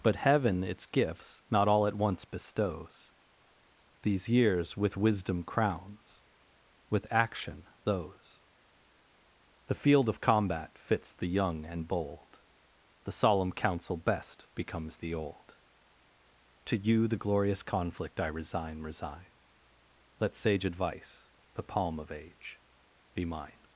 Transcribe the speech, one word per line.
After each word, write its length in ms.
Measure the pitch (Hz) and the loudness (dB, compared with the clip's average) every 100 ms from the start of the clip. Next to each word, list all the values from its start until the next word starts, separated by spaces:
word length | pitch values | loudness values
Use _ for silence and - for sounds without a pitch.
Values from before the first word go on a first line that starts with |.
But 140 | 113 95 | 2 4
heaven 460 | 143 147 123 90 | 4 4 4 0
its 220 | 95 92 | -2 -6
gifts 560 | - 135 92 80 - - _ | -2 0 0 -4 -14 -18 _
not 180 | 107 104 | 4 6
all 180 | 104 | 6
at 100 | 104 | 4
once 300 | 104 104 92 | 2 0 0
bestows, 880 | - 92 - - 101 80 80 - - _ _ _ _ _ _ _ _ _ | -6 -10 -6 -2 -2 -2 -12 -16 -20 _ _ _ _ _ _ _ _ _
These 260 | 107 95 - | -2 -2 2
years 460 | 123 113 90 82 | 4 4 4 -2
with 220 | - 101 - | 0 0 2
wisdom 460 | 110 101 95 90 | 2 2 -2 -4
crowns, 800 | - - 107 82 92 104 - - _ _ _ _ _ _ _ | -2 0 0 0 -10 -18 -20 -20 _ _ _ _ _ _ _
with 160 | 104 - | -2 2
action 540 | 113 117 - - 82 - _ | 2 2 -2 -10 -12 -18 _
those: 580 | - 95 87 - - - _ _ _ _ _ _ _ _ _ _ _ _ - | -2 -2 -4 -14 -20 -20 _ _ _ _ _ _ _ _ _ _ _ _ -6
The 80 | |
field 340 | 101 143 143 113 | 0 6 6 4
of 120 | 98 | 2
combat 560 | - 107 98 80 80 - | 4 4 4 -2 -6 -18
fits 360 | - 107 - | -2 -2 -2
the 160 | - 90 | -6 0
young 360 | 95 95 80 | 2 2 -2
and 220 | 80 85 82 | -6 -8 -4
bold, 520 | 90 73 73 - - _ _ _ _ _ _ | -4 -4 -10 -20 -20 _ _ _ _ _ _
The 80 | - | -8
solemn 400 | - 120 101 92 | 2 4 4 2
council 460 | - 107 87 - 85 | 0 0 0 -4 -2
best 500 | 98 101 - - - | 0 -2 -6 -20 -14
becomes 420 | - 87 82 80 - | -10 -6 -6 -8 -8
the 160 | 82 | -6
old: 440 | 82 76 - - - _ _ _ _ _ _ _ _ _ _ | -6 -6 -12 -20 -20 _ _ _ _ _ _ _ _ _ _
To 120 | - 107 | -4 0
you 300 | 104 113 113 | 2 4 2
the 100 | 110 | 0
glorious 440 | 104 101 101 98 | 0 2 2 0
conflict 580 | - 98 87 - 80 - | -2 -2 -2 -4 -8 -4
I 80 | 82 | -4
resign 540 | 78 80 90 80 78 | -4 -6 -6 -6 -8
resign, 460 | 78 78 78 73 90 _ _ _ _ _ _ _ _ _ | -10 -8 -10 -12 -20 _ _ _ _ _ _ _ _ _
Let 140 | 107 | -4
sage 320 | - 113 98 | 0 0 2
advice, 640 | 95 87 87 78 - - - _ _ | 0 -2 -4 -4 -16 -20 -20 _ _
the 100 | - | -12
palm 360 | - 107 90 80 | -4 -2 -2 -4
of 120 | 73 | -10
age, 480 | 76 82 - - - _ _ _ _ _ | -12 -14 -18 -18 -18 _ _ _ _ _
be 120 | - | -6
mine." 420 | 85 80 73 - _ | -4 -6 -10 -18 _